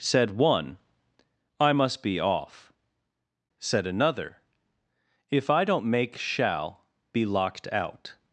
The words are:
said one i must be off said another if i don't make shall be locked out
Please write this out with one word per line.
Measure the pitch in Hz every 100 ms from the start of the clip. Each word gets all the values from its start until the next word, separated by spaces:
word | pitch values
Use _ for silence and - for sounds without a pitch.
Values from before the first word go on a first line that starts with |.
said | - 135 113
one | 98 156 104 69 - _ _ _ _ _ _ _ _
i | 147
must | 143 131 -
be | 107 90
off | 92 87 - - - _ _ _ _ _ _ _ _ _
said | - 110
another | 92 92 151 127 73 - _ _ _ _ _ _ _ _ _
if | 143 127
i | 151
don't | 143 165
make | 113 120 120 -
shall | - - 113 80 80 - _ _ _
be | 117
locked | 110 98 92 - -
out | 107 82 - - - _